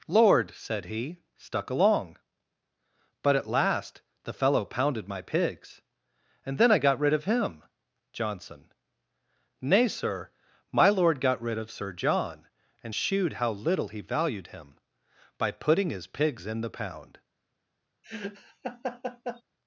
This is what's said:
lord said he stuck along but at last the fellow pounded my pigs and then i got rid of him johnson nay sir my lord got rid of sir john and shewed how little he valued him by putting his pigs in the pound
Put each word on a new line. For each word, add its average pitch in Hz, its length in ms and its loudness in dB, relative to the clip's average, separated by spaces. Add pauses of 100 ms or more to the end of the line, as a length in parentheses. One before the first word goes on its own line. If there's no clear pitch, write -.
lord 170 480 6
said 104 300 -6
he 117 320 -6 (180)
stuck - 340 -6
along 139 480 2 (1040)
but 143 140 4
at 131 120 -2
last 127 540 -2 (220)
the 113 100 -8
fellow 131 320 2
pounded 123 420 -2
my 95 140 -6
pigs 156 600 -4 (640)
and 135 140 -6
then 233 140 6
i 185 80 6
got 135 200 4
rid 143 140 4
of 151 120 -2
him 208 380 -2 (480)
johnson 92 600 -6 (880)
nay 190 260 4
sir 98 440 -4 (400)
my 143 180 6
lord 175 300 2
got 127 220 0
rid 117 160 -2
of 110 120 -6
sir 98 220 -8
john 92 560 -2 (340)
and 113 140 -8
shewed 190 400 -2
how 120 180 -2
little 117 360 -2
he 104 140 -10
valued 123 460 -4
him 71 300 -18 (600)
by 107 120 0
putting 156 400 0
his 95 180 -6
pigs 143 380 -2
in 110 160 -4
the 113 80 -4
pound 78 500 -10 (2500)